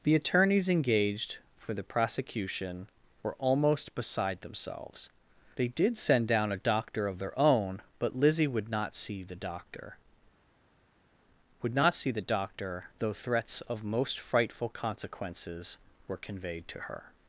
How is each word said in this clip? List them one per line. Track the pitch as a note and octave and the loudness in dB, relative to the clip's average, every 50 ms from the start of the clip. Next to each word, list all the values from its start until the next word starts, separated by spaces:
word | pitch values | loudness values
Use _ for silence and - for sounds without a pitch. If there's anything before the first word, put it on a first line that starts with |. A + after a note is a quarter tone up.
| _ | _
The | D3+ D#3 | 4 4
attorneys | D#3 - - - F3+ F#3+ G3 G3 G3+ F#3 | 4 2 4 4 6 6 6 6 4 4
engaged | F#3 F3+ E3+ C#3 B2 A2+ G#2+ G#2 G#2 G2+ G#2+ - - - - _ _ _ | 4 2 2 4 4 4 4 4 2 0 -2 -6 -8 -10 -14 _ _ _
for | _ - - A2 | _ -8 -6 -6
the | G2 F#2+ | -6 -6
prosecution | _ - A#2+ A2+ A2+ - - C3 - - A#2 G2 F#2+ - - F#2+ F#2 F2+ F2+ G2 - _ _ _ _ _ _ | _ 0 0 0 2 0 -4 -6 -4 -4 -4 -4 -4 -4 -6 -6 -6 -6 -8 -10 -12 _ _ _ _ _ _
were | - A2 D#2 | -6 -6 -4
almost | - C3+ C3 C3 C#3+ D3 D3 D3+ C#3+ - - _ | 0 2 2 4 4 4 4 2 2 -2 -6 _
beside | C3+ A#2 - - - G2+ G2 F#2+ F#2 | -6 -4 -2 -2 0 0 -2 -2 -4
themselves. | - F2 - - - - - - - - - - - - _ _ _ _ _ - - - - | -8 -8 -6 -6 -4 -4 -6 -10 -12 -12 -12 -14 -14 -14 _ _ _ _ _ -20 -20 -12 -2
They | - B2 | -2 -2
did | A#2+ - - F3 A#3+ A#3 | 0 2 2 2 2 2
send | - - - C#3 A#2+ A#2 | 2 4 4 6 6 6
down | A2 A#2 G#2+ G#2+ G#2 G2 | 4 2 2 2 2 -2
a | F#2+ _ | 0 _
doctor | A#2 G#2+ A2 A2+ - - A2+ G#2 | 2 2 2 0 -2 -4 -2 -2
of | G2+ F#2+ | -2 -2
their | F2+ F#2+ F#2+ - | -4 -6 -6 0
own, | - C#3+ D#3 C3+ A2+ G2+ F#2+ F#2+ G2 - - _ | 4 6 6 6 6 4 0 -4 -8 -10 -16 _
but | _ A#2+ A2+ - | _ -4 -2 0
Lizzie | B2+ C#3 D3+ D#3 D#3+ D#3+ | 4 4 4 4 4 0
would | C#3+ B2 A2+ G2+ A2+ | 2 2 -2 -2 -2
not | G#2+ G#2+ G#2+ - - | -2 -2 -2 -2 -4
see | - - - G#2 G2 F#2 | -4 -4 -4 -6 -8 -8
the | F#2+ F#2 | -10 -10
doctor, | G2+ G#2+ F#2 E2+ F2+ - _ - - - - - - _ - _ _ _ - _ _ _ _ _ _ _ _ _ _ _ _ _ _ _ _ _ _ _ _ _ _ _ _ _ _ | -8 -6 -6 -6 -8 -10 _ -14 -14 -14 -14 -16 -18 _ -20 _ _ _ -20 _ _ _ _ _ _ _ _ _ _ _ _ _ _ _ _ _ _ _ _ _ _ _ _ _ _
would | - A#2+ A#2 | -4 -2 2
not | C#3 D3 E3+ - | 4 4 4 4
see | - - C3+ | 2 0 0
the | A2+ G#2+ | -2 -2
doctor | G2 - A2+ G2 G2 G2 - - G2+ F#2+ F2+ F2+ - - _ _ | -2 0 0 0 0 -4 -6 -8 -6 -6 -6 -6 -8 -12 _ _
though | A#2 G#2+ | -2 -2
threats | G2+ - - B2 A#2+ A#2 A#2 - - - - | -2 -4 -2 0 0 0 0 -2 -6 -8 -4
of | - A#2+ G#2+ A2 | -6 -6 -6 -4
most | G#2 G#2+ A#2+ C3+ - - - | -2 0 0 0 -2 -4 -8
frightful | - - - A#2 A#2+ - - - A#2+ A2+ | -4 2 2 2 2 2 -2 -6 -6 -6
consequences | _ - - A2+ F#2+ - - G2 - - G2+ F2+ F2 - - F2+ E2+ E2+ F2 - - - - - - _ - | _ -4 -4 -4 -4 -4 -8 -10 -8 -8 -8 -8 -6 -8 -8 -8 -8 -6 -6 -8 -10 -10 -14 -20 -20 _ -8
were | - F#2+ | -8 -8
conveyed | - - - G2+ F#2 F2 F2 E2+ E2+ D#2+ - | -8 -6 -8 -8 -6 -6 -6 -6 -6 -8 -10
to | - - | -12 -10
her. | - - - G1+ - - _ _ _ | -8 -8 -10 -10 -12 -16 _ _ _